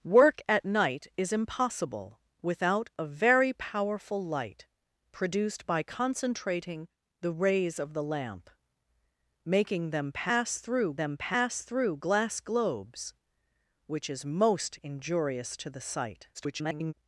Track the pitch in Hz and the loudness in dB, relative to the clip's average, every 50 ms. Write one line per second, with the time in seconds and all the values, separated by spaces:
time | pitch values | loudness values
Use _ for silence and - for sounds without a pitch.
0 | _ 165 185 240 277 302 - - - - 214 202 - 190 202 214 190 139 127 - | _ 8 10 10 10 10 8 2 0 2 2 2 2 0 2 2 2 2 0 -4
1 | - - _ - 190 175 214 220 220 - - - 254 240 - - 175 135 117 104 | -12 -10 _ -4 -2 0 0 -2 -2 -4 0 0 0 0 0 -4 -4 -4 -4 -8
2 | 95 98 107 _ _ _ _ _ - 175 175 - 180 175 190 214 233 - _ - | -8 -10 -14 _ _ _ _ _ -4 -4 -2 0 2 2 2 0 -2 -6 _ -8
3 | 160 147 143 151 208 240 254 262 262 262 254 - - - - 208 202 202 208 208 | -8 -8 -2 2 4 6 6 6 4 2 0 -6 -10 -6 -2 -2 -2 -2 -2 -6
4 | - - 208 196 190 165 156 139 123 104 - - - _ _ _ _ _ _ _ | -6 -6 -6 -4 -4 -2 -2 -4 -4 -6 -10 -18 -20 _ _ _ _ _ _ _
5 | _ _ - - 196 185 170 202 208 214 - - - - 170 160 156 - - - | _ _ -4 -2 -2 0 0 0 0 0 -4 -6 -2 0 0 0 0 -4 -2 -2
6 | 247 262 262 - - 247 233 - - 196 180 175 170 175 170 156 160 - _ _ | -2 0 0 0 -2 -2 -2 -2 -2 -2 -4 -2 -4 -6 -10 -10 -10 -14 _ _
7 | _ _ _ _ 175 175 165 160 190 196 196 190 180 170 160 - 147 151 151 156 | _ _ _ _ -4 -4 -2 2 2 4 4 4 2 0 -2 -4 -8 -4 -4 -4
8 | 147 147 156 147 131 117 101 87 - - _ _ _ _ _ _ _ _ _ _ | -2 -2 -2 -2 -4 -4 -8 -10 -14 -20 _ _ _ _ _ _ _ _ _ _
9 | _ _ _ _ _ _ _ _ _ 160 185 202 208 - 208 170 170 160 156 151 | _ _ _ _ _ _ _ _ _ 0 2 2 2 2 -2 -4 -2 -2 -2 -2
10 | 143 143 139 - - - 240 233 240 - - - - - 247 254 226 165 139 160 | -2 -4 -6 -4 -2 0 0 0 0 -2 -6 -6 -4 -4 0 0 0 0 0 -2
11 | 156 147 147 147 - - - 247 247 240 - - - - 233 262 262 214 156 139 | -2 -2 -4 -6 -4 -2 0 0 0 0 -2 -8 -8 -4 -2 0 0 0 -2 -2
12 | 160 165 196 208 226 220 - - _ - 220 240 233 190 131 104 98 113 - - | 0 2 2 2 2 0 -4 -8 _ -2 0 2 2 2 0 -2 -6 -12 -12 -14
13 | - - _ _ _ _ _ _ _ _ _ _ _ _ _ _ _ - 151 151 | -14 -14 _ _ _ _ _ _ _ _ _ _ _ _ _ _ _ -6 -6 -6
14 | - - 139 131 - 143 151 180 214 226 202 165 - - - - - 143 143 139 | -4 -6 -8 -6 -6 -4 2 4 4 4 4 2 -2 -8 -8 -10 -12 -10 -10 -10
15 | 135 160 175 175 156 143 131 123 120 - - - - 151 131 135 - - - 156 | -4 -2 0 0 0 0 -2 -4 -6 -8 -12 -10 -12 -12 -10 -10 -10 -6 -4 -4
16 | 127 110 90 _ - _ _ - - 147 - - 151 156 156 151 160 160 156 _ | -4 -4 -6 _ -20 _ _ -8 -8 -6 -6 -2 -4 -4 -2 -2 -4 -6 -6 _
17 | _ | _